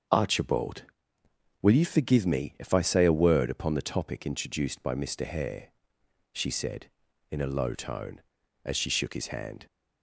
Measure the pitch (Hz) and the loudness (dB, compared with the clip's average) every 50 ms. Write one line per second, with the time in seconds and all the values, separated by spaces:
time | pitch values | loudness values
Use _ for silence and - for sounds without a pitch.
0 | _ _ - 104 107 - - - - - 69 60 - - - - - _ _ _ | _ _ 2 2 2 0 -2 -4 0 0 -2 -2 -2 -6 -8 -14 -20 _ _ _
1 | _ _ _ _ _ _ _ _ _ _ _ _ - 101 113 147 170 - - 165 | _ _ _ _ _ _ _ _ _ _ _ _ 4 6 6 6 4 4 2 0
2 | 123 - 127 120 92 90 76 65 71 76 _ - - - 95 92 82 - - 92 | 4 4 4 4 4 2 0 0 -2 -6 _ -14 -2 2 2 2 2 4 4 4
3 | 87 85 80 78 85 85 82 71 64 60 67 - - 80 78 71 - - - 92 | 6 6 6 6 6 6 6 4 2 0 -4 -4 -2 -2 -2 -2 -4 -2 -4 -4
4 | 82 - - - - 73 71 - - 65 - 80 71 65 - _ - 69 64 67 | -4 -4 -10 -8 -6 -6 -6 -6 -6 -8 -4 -4 -4 -4 -4 _ -6 -4 -4 -4
5 | 71 - - - 64 64 - 78 71 55 50 50 - _ _ _ _ _ _ _ | -4 -6 -6 -8 -8 -6 -4 -4 -4 -4 -6 -10 -14 _ _ _ _ _ _ _
6 | _ _ _ _ _ _ _ - - 69 - - - 60 50 52 - _ _ _ | _ _ _ _ _ _ _ -6 -6 -6 -4 -4 -6 -6 -8 -8 -14 _ _ _
7 | _ _ _ _ _ _ 80 73 71 67 67 69 64 60 55 - - - 58 50 | _ _ _ _ _ _ -4 -4 -2 -2 0 -2 -2 -2 -4 -6 -8 -8 -8 -8
8 | 50 50 50 50 _ _ _ _ _ _ _ _ _ - 69 - - - - - | -8 -10 -14 -16 _ _ _ _ _ _ _ _ _ -6 -4 -4 -4 -2 -2 -4
9 | - - - - 58 - - 55 53 55 52 50 - _ _ _ _ _ _ _ | -4 -4 -6 -8 -8 -8 -8 -10 -8 -10 -12 -14 -18 _ _ _ _ _ _ _